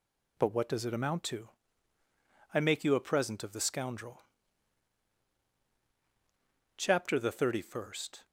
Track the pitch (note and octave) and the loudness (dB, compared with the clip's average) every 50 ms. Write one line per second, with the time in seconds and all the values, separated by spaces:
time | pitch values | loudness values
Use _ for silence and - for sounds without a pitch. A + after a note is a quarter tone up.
0 | _ _ _ _ _ _ _ _ B2 G#2+ G#2 A#2 A#2 - C3+ A#2 A2+ A#2+ A2+ A#2 | _ _ _ _ _ _ _ _ 2 2 2 0 -2 0 -4 -4 -4 -4 -4 -2
1 | B2+ C#3+ D#3+ F3 - - C3 G#2+ A2+ A2 _ _ _ _ _ _ _ _ _ _ | -2 -4 -4 -4 -6 -6 -8 -8 -10 -16 _ _ _ _ _ _ _ _ _ _
2 | _ _ _ _ _ _ _ _ - _ - D3+ D3+ D#3 D#3 D3 - D3+ C#3 B2 | _ _ _ _ _ _ _ _ -20 _ 0 2 4 4 2 4 4 4 4 4
3 | - - - C#3+ C3 A2 A2 - - G#2 G#2 G#2+ - - - C#3 C3 B2+ A#2+ G#2+ | 4 2 2 2 2 0 -4 -8 -8 -10 -6 -4 -4 -2 -2 -4 -6 -6 -6 -8
4 | A2 A#2+ B2 - _ _ _ _ _ _ _ _ _ _ _ _ _ _ _ _ | -12 -14 -16 -20 _ _ _ _ _ _ _ _ _ _ _ _ _ _ _ _
5 | _ _ _ _ _ _ _ _ _ _ _ _ _ _ _ _ _ _ _ _ | _ _ _ _ _ _ _ _ _ _ _ _ _ _ _ _ _ _ _ _
6 | _ _ _ _ _ _ _ _ _ _ _ _ _ _ _ - - - F#3 F3 | _ _ _ _ _ _ _ _ _ _ _ _ _ _ _ -4 4 4 4 4
7 | - - D#3+ C3+ A2+ A2+ - - D3 B2 A#2 G#2+ F2 - - B2 G2 G2 - - | 4 0 0 2 2 0 2 2 2 2 2 0 -6 -6 -10 -10 -10 -8 -10 -10
8 | - - - - - _ | -10 -10 -12 -20 -20 _